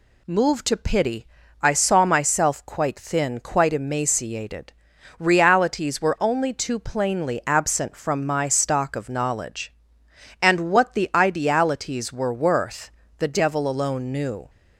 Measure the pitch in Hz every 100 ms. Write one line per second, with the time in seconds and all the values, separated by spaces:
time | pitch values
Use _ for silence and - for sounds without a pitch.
0 | _ _ - 175 269 277 - 220 - 220
1 | 139 113 - - - _ 147 147 - 190
2 | 185 156 147 - 156 - - - 147 -
3 | - 165 139 120 - 180 165 151 135 147
4 | 147 - 117 113 107 90 - _ _ _
5 | - - 165 175 170 185 175 - 151 139
6 | 156 - 220 254 262 240 - 233 - 220
7 | 196 190 147 120 - 151 151 - 135 -
8 | - 143 139 143 143 - - 147 135 123
9 | 107 127 123 113 73 - - _ _ _
10 | _ _ - - 185 180 170 208 254 220
11 | 185 170 190 170 143 147 165 143 - 127
12 | 117 127 127 120 165 156 98 - - _
13 | _ _ 156 170 156 151 143 135 139 131
14 | 127 139 139 101 65 _ _